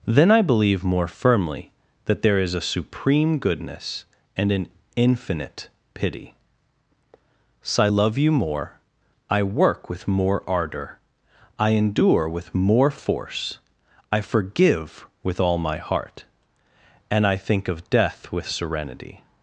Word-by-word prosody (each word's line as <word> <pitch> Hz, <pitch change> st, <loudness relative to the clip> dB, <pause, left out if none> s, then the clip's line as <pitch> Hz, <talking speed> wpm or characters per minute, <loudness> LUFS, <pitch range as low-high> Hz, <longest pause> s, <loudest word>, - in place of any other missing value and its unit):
Then 145 Hz, -, +6 dB
I 225 Hz, +1 st, +8 dB
believe 105 Hz, -, +2 dB
more 90 Hz, -2 st, 0 dB
firmly 90 Hz, -, 0 dB, 0.3 s
that -, -, 0 dB
there 105 Hz, -3 st, +4 dB
is 90 Hz, -2 st, -1 dB
a 90 Hz, -, -2 dB
Supreme 150 Hz, -, 0 dB
goodness 135 Hz, -, -4 dB, 0.3 s
and 100 Hz, +1 st, +1 dB
an 95 Hz, -4 st, -1 dB, 0.3 s
Infinite 120 Hz, -, -1 dB, 0.2 s
pity; -, -, -6 dB, 1.3 s
so -, -, +2 dB
I 105 Hz, -, +4 dB
love 105 Hz, +2 st, +2 dB
you 150 Hz, +2 st, +4 dB
more, 75 Hz, -, -2 dB, 0.5 s
I 105 Hz, 0 st, +2 dB
work 100 Hz, 0 st, +1 dB
with -, -, -9 dB
more 95 Hz, 0 st, +1 dB
ardor, 85 Hz, -4 st, -4 dB, 0.6 s
I 110 Hz, 0 st, +3 dB
endure 105 Hz, -7 st, +3 dB
with 85 Hz, +1 st, -8 dB
more 110 Hz, +10 st, +4 dB
force, -, -, -5 dB, 0.5 s
I 105 Hz, -, +3 dB
forgive 100 Hz, -, +1 dB, 0.2 s
with 90 Hz, 0 st, -3 dB
all 90 Hz, -1 st, +2 dB
my 80 Hz, -1 st, -3 dB
heart, 85 Hz, -, -5 dB, 0.9 s
and 105 Hz, -1 st, +3 dB
I 95 Hz, -1 st, +2 dB
think 100 Hz, +1 st, -2 dB
of 85 Hz, -2 st, -6 dB
death -, -, +1 dB
with -, -, -5 dB
serenity. 80 Hz, -3 st, -6 dB
100 Hz, 135 wpm, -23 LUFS, 85-110 Hz, 1.3 s, I